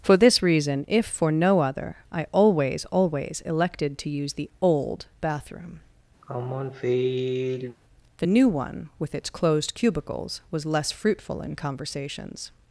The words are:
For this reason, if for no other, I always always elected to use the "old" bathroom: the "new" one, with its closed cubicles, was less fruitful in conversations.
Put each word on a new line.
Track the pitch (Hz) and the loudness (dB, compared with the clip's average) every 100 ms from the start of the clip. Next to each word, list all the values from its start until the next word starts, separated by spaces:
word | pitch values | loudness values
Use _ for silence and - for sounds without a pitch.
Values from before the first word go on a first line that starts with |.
For | - 190 | 6 8
this | 240 - | 8 6
reason, | 180 160 147 139 143 | 4 4 2 -2 0
if | 220 | 0
for | 220 - 160 | 0 0 2
no | 156 180 190 | 4 4 4
other, | 135 - - - _ | 2 -2 -10 -14 _
I | 170 151 | -8 0
always | - 214 165 135 - | 4 6 4 0 -2
always | - 180 185 147 - - | -2 2 2 0 -6 -8
elected | - 160 175 - 147 143 | -4 0 -2 0 -4 -4
to | 151 | -6
use | 143 143 | -6 -6
the | - 147 _ | -8 -10 _
"old" | 185 151 131 - - _ | 2 2 0 -8 -12 _
bathroom: | 160 147 - - 175 156 - _ _ _ - 127 123 131 135 135 123 123 127 127 127 127 127 127 127 - _ _ _ - | -4 -4 -8 -16 -16 -18 -20 _ _ _ -10 -8 -6 -6 -8 -4 0 2 0 0 -2 -2 -4 -4 -8 -14 _ _ _ -4
the | |
"new" | 170 226 262 | 2 4 4
one, | 151 - - 160 - | 2 -4 -10 -14 -8
with | 151 | -8
its | - - | -6 -8
closed | - 170 156 - | 0 2 2 -2
cubicles, | - 240 156 - - - - _ | 0 0 0 -6 -8 -8 -12 _
was | 160 | -6
less | 156 156 143 | -2 -2 -2
fruitful | - 214 - - - | -2 -2 -2 -6 -8
in | - | -8
conversations. | 147 143 139 156 143 143 - - - - _ _ | -8 -8 -8 -8 -8 -10 -10 -14 -14 -16 _ _